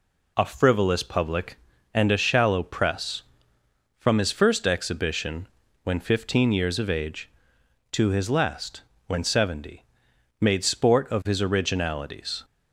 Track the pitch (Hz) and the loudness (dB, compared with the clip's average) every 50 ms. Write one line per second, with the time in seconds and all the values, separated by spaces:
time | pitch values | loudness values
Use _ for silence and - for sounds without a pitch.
0 | _ _ _ _ _ _ _ - 101 - - - - 131 120 104 98 92 90 85 | _ _ _ _ _ _ _ -2 -2 -2 0 4 4 4 6 4 2 2 2 0
1 | - - - 90 85 80 82 87 92 - - _ _ _ _ _ _ _ - 110 | -2 -4 -2 -2 -2 0 -2 -4 -4 -6 -16 _ _ _ _ _ _ _ 0 0
2 | 107 101 104 101 - - - 127 117 110 98 90 87 - - - 101 82 - - | 2 2 2 2 0 0 2 2 4 4 2 0 -2 -6 -2 0 0 0 0 -4
3 | - - - - - _ _ _ _ _ _ _ _ _ _ _ _ _ _ _ | -8 -10 -10 -12 -14 _ _ _ _ _ _ _ _ _ _ _ _ _ _ _
4 | _ 123 113 107 101 - - - 202 226 226 - - 95 90 85 - - 90 78 | _ 2 2 2 2 0 0 2 2 2 2 2 0 0 0 0 -2 -8 -4 -4
5 | 87 82 76 - - 80 80 82 95 - _ _ _ _ _ _ _ 95 90 85 | -4 -4 -4 -4 -6 -6 -8 -8 -10 -14 _ _ _ _ _ _ _ -4 -4 -4
6 | - - 113 113 - - - 123 127 120 107 95 90 90 87 101 113 98 85 80 | 0 0 -2 -2 0 0 0 2 2 4 2 2 0 0 -2 -2 -2 -2 -2 -4
7 | 76 78 78 - - _ _ _ _ _ _ _ _ _ _ _ _ _ - - | -4 -6 -10 -14 -18 _ _ _ _ _ _ _ _ _ _ _ _ _ 0 2
8 | 113 101 95 98 95 101 131 160 151 85 - - - - - - _ _ _ _ | 2 2 2 0 0 0 0 0 0 -2 -4 -10 -14 -14 -14 -18 _ _ _ _
9 | _ - 92 87 85 - - 117 107 92 82 76 73 82 80 - _ _ _ _ | _ -6 -6 -4 -4 0 2 2 0 0 -2 -8 -10 -14 -18 -20 _ _ _ _
10 | _ _ _ _ _ _ _ _ 110 107 98 92 - - - - - 120 117 135 | _ _ _ _ _ _ _ _ 2 2 2 2 -2 -4 -2 2 4 4 4 4
11 | 139 - 120 104 - 104 101 95 101 92 98 98 87 - 95 90 85 82 78 73 | 2 -2 -4 -4 -2 -2 -2 0 0 0 0 0 0 0 -2 0 -2 -2 -4 -6
12 | 71 71 - - - - - - - _ _ _ _ _ | -8 -10 -12 -12 -10 -10 -10 -10 -12 _ _ _ _ _